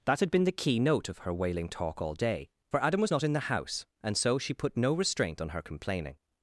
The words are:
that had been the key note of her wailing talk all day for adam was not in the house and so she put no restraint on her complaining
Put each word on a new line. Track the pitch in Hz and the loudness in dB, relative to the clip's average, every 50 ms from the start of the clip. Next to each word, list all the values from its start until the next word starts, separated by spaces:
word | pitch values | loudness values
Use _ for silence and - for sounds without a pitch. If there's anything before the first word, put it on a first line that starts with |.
| _ | _
that | - 135 - | 0 2 2
had | 202 170 | 2 2
been | - 185 185 | 4 4 4
the | 180 | 4
key | 180 - - 156 123 113 | 2 0 0 2 2 4
note | 123 151 156 110 - - | 4 4 4 2 0 -4
of | 90 - | -10 -6
her | - 92 87 | -4 -4 -2
wailing | 87 92 90 87 85 85 85 | 0 0 0 0 -2 -4 -4
talk | - - 87 80 78 - | -4 -2 -4 -4 -2 -4
all | 87 78 78 | -4 -4 -2
day | - 120 117 104 76 69 _ _ _ _ _ | -2 0 0 0 -2 -6 _ _ _ _ _
for | - 143 | 0 2
adam | 135 156 180 196 | 2 2 2 2
was | 214 214 | 2 2
not | 170 139 | 2 2
in | 147 151 | 2 2
the | 147 151 | 0 0
house | - - 127 92 69 - - - - _ _ _ | 0 0 -2 -2 -2 -4 -8 -10 -10 _ _ _
and | - 107 104 | -4 -2 0
so | - - 123 123 139 | 2 2 2 2 2
she | - - 139 | -2 -4 -4
put | - - 143 - | -2 -4 -2 0
no | 120 117 131 | 2 2 2
restraint | 156 170 190 - - - 120 85 78 - | 2 2 0 -2 0 0 0 -2 -2 -6
on | 82 80 | -6 -4
her | 82 82 | -4 -6
complaining | - - 80 73 - - 95 90 78 71 73 _ _ _ _ _ | -6 -8 -10 -6 -4 -2 -2 -2 -4 -6 -10 _ _ _ _ _